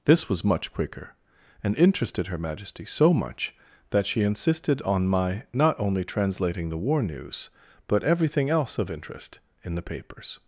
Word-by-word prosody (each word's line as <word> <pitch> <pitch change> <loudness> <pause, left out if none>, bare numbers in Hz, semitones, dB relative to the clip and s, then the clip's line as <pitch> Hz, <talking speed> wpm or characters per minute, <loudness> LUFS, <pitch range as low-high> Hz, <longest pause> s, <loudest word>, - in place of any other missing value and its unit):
This 160 +2 +6
was 90 -4 0
much 95 -5 0
quicker - - -7 0.5
and 100 - -1
interested 155 - +3
Her 90 -3 -5
Majesty 80 +5 -7
so 160 +4 +5
much - - -2 0.3
that 100 -1 +2
she 110 - +1
insisted 140 +8 +2
on 95 -1 +1
my 95 +3 0
not 155 +5 +3
only 95 -3 0
translating 90 -4 -2
the 80 - -5
war 140 - +1
news, 75 - -3 0.4
but 105 - +2
everything 155 -4 +2
else 155 -5 +1
of - - -2
interest - - -10 0.2
in 90 - -6
the 85 - -3
papers. - - -8
100 Hz, 165 wpm, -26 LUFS, 90-150 Hz, 0.5 s, This